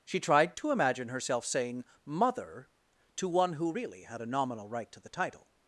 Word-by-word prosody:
She 185 - -2
tried 160 -2 +6
to 305 - -1
imagine 130 - +2
herself 125 -2 -2
saying 125 +1 -1 0.2
"mother" 240 - -1 0.5
to 190 - -1
one 180 0 +4
who 165 +1 -2
really 225 - -7
had 115 +2 -11
a 115 - -8
nominal 120 -5 -2
right 115 -2 -7
to - - -17
the - - -19
title. - - -5
140 Hz, 190 wpm, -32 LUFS, 120-180 Hz, 0.5 s, tried